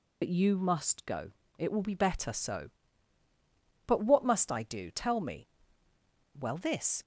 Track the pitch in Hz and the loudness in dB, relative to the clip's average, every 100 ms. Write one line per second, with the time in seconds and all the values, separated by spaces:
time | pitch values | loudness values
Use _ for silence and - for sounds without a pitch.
0 | _ _ 175 175 202 190 185 170 - - | _ _ -2 4 4 4 2 0 0 -6
1 | - 87 82 - _ - 165 214 202 190 | -4 -6 -6 -16 _ -4 -2 -2 -2 0
2 | 190 - - - - 95 71 _ _ _ | 0 0 -4 -6 -6 -6 -8 _ _ _
3 | _ _ _ _ _ _ _ _ - 240 | _ _ _ _ _ _ _ _ 0 2
4 | 214 285 254 220 - 120 110 107 90 - | 6 6 6 0 0 -4 -4 -8 -8 -6
5 | 240 233 143 76 - _ _ _ _ _ | -2 -2 -2 -8 -14 _ _ _ _ _
6 | _ _ _ 139 123 151 311 - - - | _ _ _ -6 -4 -2 -2 -2 -2 -4